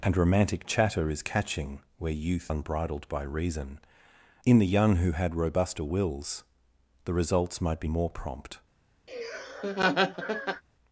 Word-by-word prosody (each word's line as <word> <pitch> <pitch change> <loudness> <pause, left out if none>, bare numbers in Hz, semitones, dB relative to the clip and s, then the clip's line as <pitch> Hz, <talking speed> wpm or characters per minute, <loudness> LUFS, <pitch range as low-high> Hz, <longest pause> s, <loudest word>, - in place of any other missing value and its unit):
And 95 -2 +2
romantic 90 0 +4
chatter 100 -9 +2
is 75 - -4
catching 70 -2 -3 0.2
where 80 -2 -3
youth 85 +3 -3
unbridled 75 0 -4
by 75 -1 -4
reason, 75 -1 -5 0.7
in 125 -1 +10
the 105 - +5
young 105 +2 +5
who 90 0 +2
had 90 +1 -1
robuster 85 0 -1
wills, 85 -4 -2 0.6
the 90 - -3
results 90 +1 +1
might 80 -3 -1
be 80 - -3
more 85 +1 -1
prompt. - - -11
85 Hz, 125 wpm, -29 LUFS, 75-90 Hz, 0.7 s, in